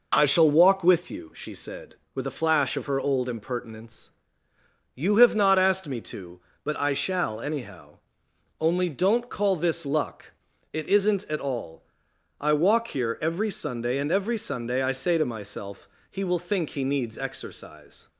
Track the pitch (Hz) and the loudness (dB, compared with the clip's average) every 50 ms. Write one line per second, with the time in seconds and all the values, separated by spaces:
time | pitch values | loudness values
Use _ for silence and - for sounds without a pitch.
0 | _ _ - 147 147 135 - 175 160 151 143 156 175 190 190 196 - 175 180 - | _ _ 2 2 4 4 6 6 6 6 8 6 6 6 6 4 4 4 4 4
1 | - - 107 90 82 80 - - - 113 101 - - 110 98 87 80 - - _ | 2 -8 -8 -8 -10 -12 -14 -12 -10 -8 -6 -6 -6 -6 -6 -10 -12 -14 -18 _
2 | _ _ _ 135 123 131 - - 160 160 160 151 135 131 - 139 113 - 139 135 | _ _ _ -4 -4 -4 -4 -2 0 2 2 2 2 0 -2 -4 -2 -2 -2 0
3 | 131 143 139 131 127 123 117 113 - - 127 120 117 110 110 110 113 113 - - | 0 0 0 0 0 -2 -4 -6 -6 -4 -4 -4 -4 -8 -12 -12 -12 -14 -14 -16
4 | - - _ _ _ _ _ _ _ _ _ _ _ _ _ _ _ _ _ 127 | -16 -18 _ _ _ _ _ _ _ _ _ _ _ _ _ _ _ _ _ -4
5 | 147 196 208 214 240 196 196 214 202 196 190 190 185 190 185 - - 151 131 117 | 0 2 6 6 6 6 6 2 4 4 4 4 4 2 2 0 -2 -4 -6 -6
6 | 101 - - 104 92 87 90 - _ _ _ _ _ 151 147 - 147 143 143 - | -6 -6 -8 -8 -8 -10 -14 -16 _ _ _ _ _ -6 -4 -2 -2 -2 0 -2
7 | - - 185 185 160 120 107 110 120 147 156 139 113 98 95 82 73 73 80 _ | -2 -2 -2 -2 -2 -2 -4 -6 -4 -4 -4 -4 -6 -8 -12 -14 -16 -20 -20 _
8 | _ _ _ _ _ _ _ _ _ _ _ _ 160 165 175 180 185 175 139 120 | _ _ _ _ _ _ _ _ _ _ _ _ 0 2 2 2 0 -2 0 2
9 | 175 196 220 240 233 - - - 208 202 190 156 160 175 151 - - 139 143 151 | 2 2 2 2 0 -6 -4 0 2 2 2 2 2 0 0 0 -2 0 0 0
10 | 117 87 - - - - _ _ _ _ _ _ _ _ - 156 151 151 196 208 | 0 -2 -8 -16 -20 -20 _ _ _ _ _ _ _ _ -8 -8 0 2 4 4
11 | 175 208 208 185 - - 156 151 135 139 127 117 92 82 80 80 _ _ _ _ | 4 4 2 0 -2 -4 -4 -4 -2 -2 -2 -2 -4 -8 -14 -18 _ _ _ _
12 | _ _ _ _ _ _ _ _ 143 151 151 147 160 196 220 233 226 - - 139 | _ _ _ _ _ _ _ _ 0 0 2 4 4 4 4 2 0 -2 -4 -2
13 | 120 113 113 - 156 165 165 175 220 214 - - - 147 120 120 117 120 131 139 | -2 -2 -2 -2 -2 -4 -2 -2 -2 -2 -2 -2 -4 -4 -4 -2 -2 -2 -2 0
14 | 143 147 170 202 185 214 240 214 - - 139 120 117 117 123 131 131 131 135 - | 0 0 0 0 0 -2 -2 -2 -2 -4 -4 -4 -4 -2 -2 0 0 0 -2 0
15 | - 180 170 165 151 123 117 110 101 - - 117 101 101 101 - - _ _ _ | 0 0 2 2 0 0 -2 -6 -8 -8 -8 -8 -8 -8 -10 -12 -16 _ _ _
16 | _ _ - 190 196 175 180 165 - - 202 190 165 - - 143 131 135 143 139 | _ _ -6 -4 -2 0 -2 -2 0 -2 -2 -2 -2 -4 -4 -4 -2 0 0 0
17 | 123 110 113 - 135 131 - - - 101 90 - - 87 76 76 73 71 - - | -2 -4 -6 -6 -8 -6 -6 -8 -8 -8 -8 -10 -10 -12 -14 -16 -18 -16 -16 -18
18 | - _ _ | -18 _ _